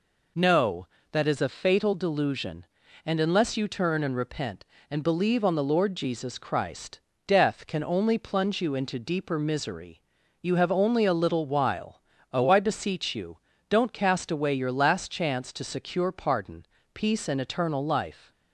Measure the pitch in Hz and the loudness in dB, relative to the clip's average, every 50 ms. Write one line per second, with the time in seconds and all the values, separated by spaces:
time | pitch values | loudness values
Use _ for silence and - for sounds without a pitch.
0 | _ _ _ _ _ _ _ 165 180 180 175 156 127 107 87 85 95 _ _ _ | _ _ _ _ _ _ _ 2 4 6 6 6 4 2 0 -4 -12 _ _ _
1 | _ _ - 156 147 151 147 - 151 131 - - - 185 185 202 208 208 196 165 | _ _ -2 0 0 0 0 0 -2 -4 -4 0 2 2 4 4 2 0 0 0
2 | 185 170 151 147 147 143 139 123 - 95 85 85 87 _ _ _ _ _ - - | -2 -2 0 0 0 0 -2 -4 -6 -8 -10 -12 -16 _ _ _ _ _ -20 -12
3 | _ 156 165 160 156 160 175 196 233 - - 226 214 196 - - 185 170 160 156 | _ -2 0 2 2 4 4 4 4 2 0 -4 -4 -4 -2 -2 0 0 0 0
4 | 151 135 127 123 123 _ - - 143 117 95 - - _ _ - _ _ 143 151 | -2 -2 -2 -2 -4 _ -6 -6 -6 -6 -6 -10 -18 _ _ -20 _ _ -6 -2
5 | 135 165 165 170 202 214 240 247 208 190 170 151 139 139 151 170 196 214 185 - | 0 0 0 2 2 2 2 2 2 2 2 2 0 2 2 2 2 0 -2 -4
6 | - 131 120 - - 123 - - - - 156 127 101 85 73 - - - - _ | -4 -6 -6 -6 -8 -10 -10 -10 -8 -4 -2 -2 -2 -4 -8 -14 -16 -16 -18 _
7 | _ _ _ _ _ - 196 190 160 113 - - - - - 151 151 147 175 185 | _ _ _ _ _ 2 4 4 4 4 2 -4 -10 -6 -4 -4 -2 0 0 0
8 | 208 220 226 220 - - - 190 190 202 196 - 185 156 135 131 135 131 - 123 | 2 2 0 -2 -2 -2 -2 0 0 0 -2 -2 -4 -2 -2 -2 -4 -4 -6 -8
9 | 113 165 175 190 - - 175 151 151 151 156 147 - 117 92 80 87 87 82 _ | -4 -4 -4 -4 -4 -4 -4 -2 0 -2 -2 -2 -4 -8 -10 -10 -12 -16 -18 _
10 | _ _ _ _ _ _ _ _ - 175 180 170 180 170 180 185 202 226 240 233 | _ _ _ _ _ _ _ _ -2 0 4 4 4 4 4 4 4 4 4 4
11 | 214 190 175 165 170 165 170 165 156 131 143 147 135 117 92 - - - - _ | 4 4 4 4 2 2 2 0 0 0 0 2 2 2 0 -2 -6 -12 -18 _
12 | _ _ _ _ _ _ - 131 123 151 190 208 196 214 196 - - 208 190 170 | _ _ _ _ _ _ 0 2 4 6 6 6 4 0 -4 -2 -4 -4 -4 -4
13 | - - - 113 90 85 85 _ _ _ _ _ _ _ 202 220 254 240 - - | -6 -6 -6 -6 -8 -10 -14 _ _ _ _ _ _ _ 2 2 2 0 -2 0
14 | 202 190 185 175 - - 165 143 147 147 143 131 127 127 127 135 139 151 175 190 | 2 2 2 2 0 -4 -4 -2 0 0 0 0 -2 -2 2 4 4 4 4 2
15 | - - - - 175 151 131 127 131 - - - 131 - - 135 _ - - 180 | -2 -10 -6 -4 -2 -2 -2 -4 -6 -8 -10 -10 -10 -6 -8 -8 _ -4 -2 -2
16 | 180 185 175 - - 156 135 110 95 - 85 82 - _ _ _ _ _ _ - | -2 -2 -4 -4 -2 0 0 0 -2 -8 -14 -16 -16 _ _ _ _ _ _ -4
17 | - 214 220 214 - - 143 135 127 - - - 175 160 151 135 139 156 151 131 | 0 0 0 0 -2 -2 -2 -2 -2 -4 -4 -4 -2 -2 -2 -2 -2 0 0 -2
18 | 98 80 - - - - _ _ _ _ | -2 -4 -12 -18 -20 -20 _ _ _ _